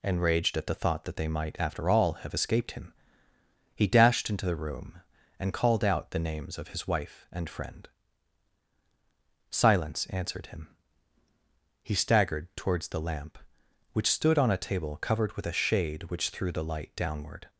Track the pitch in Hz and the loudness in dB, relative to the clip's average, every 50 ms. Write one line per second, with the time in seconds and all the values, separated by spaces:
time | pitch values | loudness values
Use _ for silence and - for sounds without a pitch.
0 | - 101 92 87 87 85 82 85 82 - - 78 - - 82 - - 87 80 78 | 0 0 0 2 4 4 2 2 0 0 -2 -2 -2 -2 -4 0 0 0 0 0
1 | - - 76 - 80 78 80 78 78 80 - - 85 76 - - 76 87 98 110 | -4 -6 -4 -2 -2 -2 0 -2 -2 -4 -2 -2 -4 -2 -2 -2 2 4 4 6
2 | 98 85 - - - 82 - 80 - - 113 120 - - - - - - _ _ | 4 2 0 -2 -8 -6 -4 -4 -2 0 0 0 0 -4 -10 -12 -12 -12 _ _
3 | _ _ _ _ _ _ _ _ _ _ _ _ _ _ _ - 110 95 - 117 | _ _ _ _ _ _ _ _ _ _ _ _ _ _ _ 0 0 6 8 8
4 | 113 120 120 - - - 104 98 - 90 85 78 78 76 69 62 - 78 - 87 | 8 8 6 2 -2 -2 -2 0 0 -2 -2 -2 -2 -4 -6 -6 -8 -12 -14 -18
5 | _ _ _ _ _ _ _ _ 95 98 - - - 120 117 101 107 101 87 73 | _ _ _ _ _ _ _ _ -4 -4 0 2 2 2 4 4 2 2 2 0
6 | - _ - 85 82 80 78 78 69 - - 82 78 - - - - - 87 78 | -2 _ -4 -2 -2 0 -2 -4 -6 -6 -8 -10 -10 -8 -8 -8 -2 -2 -2 -2
7 | 73 - - - - _ - 87 85 - - - 71 - - - - - _ _ | -2 -6 -14 -20 -20 _ -6 -6 -6 -4 -6 -8 -8 -8 -10 -16 -20 -20 _ _
8 | _ _ _ _ _ _ _ _ _ _ _ _ _ _ _ _ _ _ _ _ | _ _ _ _ _ _ _ _ _ _ _ _ _ _ _ _ _ _ _ _
9 | _ _ _ _ _ _ _ _ _ _ - - - 117 104 92 78 78 78 - | _ _ _ _ _ _ _ _ _ _ 0 4 6 6 6 6 2 -2 -6 -6
10 | - - - 92 87 - - - - - - 78 80 - _ _ _ _ _ _ | -6 -4 -2 -4 -2 -4 -6 -8 -10 -10 -12 -12 -12 -14 _ _ _ _ _ _
11 | _ _ _ _ _ _ _ _ _ _ _ _ _ _ _ _ _ - 104 - | _ _ _ _ _ _ _ _ _ _ _ _ _ _ _ _ _ -2 -2 -2
12 | - - 117 107 98 - 80 76 82 - _ - - 98 92 85 - - - 82 | 2 4 6 4 4 4 -2 -6 -8 -8 _ -4 0 0 0 0 -2 -4 -4 -4
13 | 80 82 80 73 73 76 _ - - - _ _ _ _ _ _ _ _ _ 110 | -2 -2 -4 -4 -6 -10 _ -18 -20 -20 _ _ _ _ _ _ _ _ _ -2
14 | - - - - - 156 160 147 135 117 98 92 - - 98 90 80 76 76 - | 0 0 -2 2 2 4 4 6 4 4 2 0 0 -2 -2 -2 -2 -4 -6 -6
15 | - - 113 110 110 101 - - - 85 85 - - - 113 101 87 78 78 80 | -2 -2 0 0 0 -2 -2 -4 -6 -4 -2 -2 0 2 2 2 2 0 -4 -6
16 | - 85 90 82 - - - - 98 90 78 78 80 80 78 78 - - _ - | -6 -6 -4 -4 -4 -6 -4 -2 -4 -2 -2 -2 -4 -2 -4 -4 -6 -8 _ -4
17 | 87 80 76 73 73 78 - - - - _ | -4 -2 -2 -6 -6 -8 -12 -14 -16 -18 _